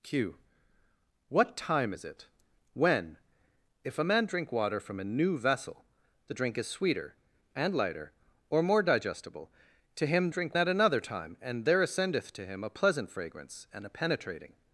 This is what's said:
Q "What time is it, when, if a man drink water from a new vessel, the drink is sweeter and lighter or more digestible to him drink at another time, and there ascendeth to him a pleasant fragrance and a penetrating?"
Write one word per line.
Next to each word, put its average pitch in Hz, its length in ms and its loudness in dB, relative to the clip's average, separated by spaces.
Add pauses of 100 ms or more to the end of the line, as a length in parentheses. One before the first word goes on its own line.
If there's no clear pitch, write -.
Q 107 340 -2 (920)
"What 214 260 2
time 131 380 0
is 85 140 -10
it, - 220 -12 (460)
when, 120 440 2 (680)
if 131 160 -6
a 151 60 0
man 214 200 4
drink 175 280 -4
water 104 260 0
from 98 200 -8
a 95 60 -6
new 147 320 2
vessel, 127 480 -2 (420)
the - 80 -8
drink 120 220 -2
is 117 100 -4
sweeter 120 480 -2 (400)
and 170 200 0
lighter 80 380 -2 (360)
or 160 140 4
more 208 180 6
digestible 107 680 0 (460)
to 156 100 0
him 175 240 4
drink 170 280 -4
at 175 120 4
another 185 320 4
time, 87 400 -8
and 120 240 -6
there 175 180 6
ascendeth 180 500 -2
to 98 140 -10
him 95 180 -8
a 110 60 -6
pleasant 151 400 2
fragrance 80 640 -10
and 101 140 -12
a - 40 -12
penetrating?" 98 640 -4 (200)